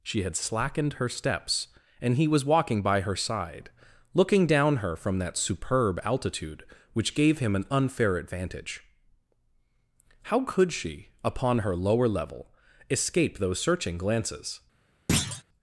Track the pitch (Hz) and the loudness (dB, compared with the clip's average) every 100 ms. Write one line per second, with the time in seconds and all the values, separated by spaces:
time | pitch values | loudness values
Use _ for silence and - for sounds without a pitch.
0 | - 110 90 80 - 113 135 - 147 - | -2 -4 -2 -4 -4 -2 -2 0 -2 -2
1 | 123 - 135 104 - - - - _ _ | -4 -2 -4 -4 -4 -6 -6 -16 _ _
2 | 123 123 156 151 135 160 156 107 98 98 | 0 2 4 4 4 2 4 0 2 2
3 | 95 92 - 110 82 - - _ - - | 0 -2 -2 -4 -6 -10 -18 _ -20 -20
4 | _ 165 190 202 165 147 151 139 98 80 | _ 2 4 4 6 4 4 2 -2 -2
5 | 104 95 87 - - 92 - 131 110 85 | -2 -2 -2 -4 -2 -4 0 2 2 0
6 | 104 131 95 - 80 76 - - _ 113 | -2 -2 -2 -6 -10 -12 -20 -20 _ -4
7 | 107 - 151 151 113 95 98 139 131 - | -2 2 2 2 0 0 0 0 0 0
8 | 107 87 73 90 90 - - - - _ | 0 0 -4 -8 -8 -8 -10 -14 -16 _
9 | _ _ _ _ _ _ _ _ _ _ | _ _ _ _ _ _ _ _ _ _
10 | _ _ - - - - 185 - 85 71 | _ _ -2 0 0 2 2 2 -8 -10
11 | - _ 113 - 127 120 104 87 95 117 | -16 _ -6 0 2 2 0 0 2 4
12 | 123 92 76 62 - _ _ _ - 135 | 4 0 -4 -10 -16 _ _ _ -4 -2
13 | - 180 131 - 95 92 - 175 - 85 | 0 2 0 0 -2 0 0 0 -2 -2
14 | 95 113 101 - - - _ _ _ _ | 0 0 -2 -8 -12 -14 _ _ _ _
15 | - - - - _ _ | 0 0 0 -10 _ _